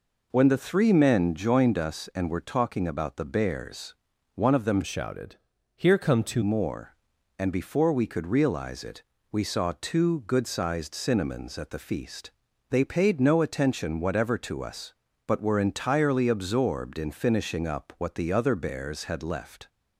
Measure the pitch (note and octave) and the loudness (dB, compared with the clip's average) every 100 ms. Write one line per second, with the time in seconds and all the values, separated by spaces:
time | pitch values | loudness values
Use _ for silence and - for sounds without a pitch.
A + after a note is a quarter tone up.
0 | _ _ _ B2 C3+ C3 - F3+ A3+ F3+ | _ _ _ 4 6 4 0 2 6 6
1 | C#3 A2 F2 D#2+ G#2 B2+ B2+ F#2 D#2 - | 6 6 4 0 2 4 4 2 -2 -6
2 | - - E2+ E2+ - C3 A#2+ G#2+ F2 D2+ | -10 -4 -2 -4 -4 -2 -2 -2 -4 -2
3 | D2+ - D2 G#2 G#2 C#2 B1+ - - _ | -6 -6 -4 -2 -2 -4 -10 -14 -18 _
4 | _ _ _ - A2+ C#3 G#2+ G2 F2 - | _ _ _ -2 2 2 2 0 0 -6
5 | A1+ G1+ - - _ _ _ _ E3+ F#3+ | -8 -10 -14 -18 _ _ _ _ 4 4
6 | - A#2 G#2+ B2 G2+ A2 D#2+ A1+ - _ | 4 2 2 0 0 0 -2 -4 -14 _
7 | _ _ _ - F#2+ F2 - C#3 D#3+ C3+ | _ _ _ -4 -2 -2 -2 0 2 2
8 | A2 - E2 C3 D3+ D2+ C2 B1+ A1+ - | -2 -4 0 2 2 0 -6 -10 -12 -16
9 | _ _ _ G#2+ G2+ A2+ F2 E2+ - E3 | _ _ _ -4 -2 0 -2 -4 -4 0
10 | E3+ E3 G#2 B2+ A2+ - F2 E2+ D#2 - | 0 0 0 -2 0 -4 -2 -4 -6 -8
11 | - A#2 D2 B1 B1 - D#2 D2+ - D2+ | 0 0 0 -6 -10 -12 -10 -12 -8 -8
12 | A#1+ - - _ _ _ _ B2+ C3 E3+ | -8 -16 -18 _ _ _ _ 0 0 2
13 | G3+ D#3+ C3 E3 D#3 - C#3 - D#2+ D#2+ | 2 4 4 4 2 2 2 2 -4 -2
14 | F#2 G2 A2+ A#2 - C#2 A#1+ - - _ | 0 0 0 -2 -4 -8 -8 -12 -16 _
15 | _ _ - G#2+ G#2+ G#2 G2+ - B2+ D3 | _ _ -2 0 2 2 2 0 -2 2
16 | D3 C3 A#2+ A2 F#2 A#2 A#2+ C2+ B1 C#2 | 2 2 0 0 0 0 0 -2 -6 -6
17 | D2+ - B2 A2 - E2 E2 C#2+ - - | -6 -2 0 2 0 -4 -4 -4 -8 -8
18 | F2 - E2+ G2 B2+ G2+ D#2 C2 C2+ D2+ | -6 -4 -2 0 0 -2 -4 -6 -8 -10
19 | - E2 E2 D#2 - - - _ _ | -8 -6 -6 -8 -10 -20 -20 _ _